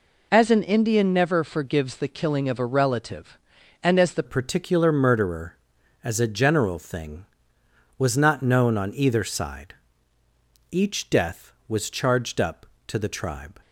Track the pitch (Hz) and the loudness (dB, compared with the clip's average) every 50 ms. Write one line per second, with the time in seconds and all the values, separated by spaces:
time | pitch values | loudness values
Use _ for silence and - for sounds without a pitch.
0 | _ _ _ _ _ _ 196 220 233 220 233 214 175 - 202 220 220 226 220 208 | _ _ _ _ _ _ 4 4 6 6 2 2 2 2 2 2 2 4 4 4
1 | 196 190 185 180 180 160 185 170 151 - - 160 143 123 - 147 135 131 - - | 4 4 4 2 2 2 2 -2 -2 -2 -4 -6 -4 0 0 0 0 -2 -6 -6
2 | 147 135 _ - - 156 147 139 139 135 123 120 123 120 127 139 139 135 123 113 | -8 -8 _ -4 -2 -2 0 0 -2 -2 -2 -4 -4 0 2 2 2 2 0 -4
3 | - - - 76 - - - _ _ _ _ _ _ _ _ _ - 175 185 185 | -6 -10 -14 -14 -14 -20 -20 _ _ _ _ _ _ _ _ _ 0 2 4 4
4 | 180 170 - - 147 - - 131 123 - - 175 - - 180 170 165 165 151 143 | 4 2 2 -6 -8 -4 -4 -4 -4 -2 -6 -6 -2 0 0 2 2 2 2 4
5 | 131 127 123 107 104 90 85 80 82 85 _ _ _ _ _ _ _ _ _ _ | 4 4 4 4 2 -2 -2 -6 -10 -12 _ _ _ _ _ _ _ _ _ _
6 | - 123 110 107 120 113 104 98 135 143 160 156 117 95 87 80 - - - 85 | -10 -6 -2 -2 -2 -2 0 0 2 2 4 2 2 0 -2 -6 -10 -10 -12 -10
7 | 80 78 76 85 98 _ _ _ _ _ _ _ _ _ _ _ _ _ _ _ | -10 -12 -14 -16 -18 _ _ _ _ _ _ _ _ _ _ _ _ _ _ _
8 | 131 123 107 139 147 156 151 - 135 123 127 127 123 120 113 104 95 98 117 143 | -2 0 2 2 2 2 0 0 0 2 2 4 4 2 2 0 -4 -6 -4 0
9 | 139 135 113 113 98 - - - 95 69 69 69 78 _ - _ _ _ _ _ | 0 0 2 0 -2 -4 -6 -8 -8 -8 -8 -16 -18 _ -20 _ _ _ _ _
10 | _ _ _ _ _ _ _ _ _ _ _ _ _ _ - 175 202 202 - - | _ _ _ _ _ _ _ _ _ _ _ _ _ _ -2 -2 -2 -2 -2 -10
11 | - _ - 117 87 82 80 - - - _ _ _ - 110 104 - - - - | -6 _ 0 0 0 -2 -8 -14 -20 -20 _ _ _ -6 -6 -6 -6 -6 -8 -4
12 | - 131 123 127 120 - - - 104 82 80 _ - - _ _ _ - - 107 | 0 0 0 0 -2 -4 -4 -4 -4 -4 -6 _ -20 -20 _ _ _ -8 -6 -6
13 | 104 98 - - - 87 73 69 73 76 - - _ _ | -6 -6 -8 -8 -8 -8 -8 -10 -14 -18 -20 -20 _ _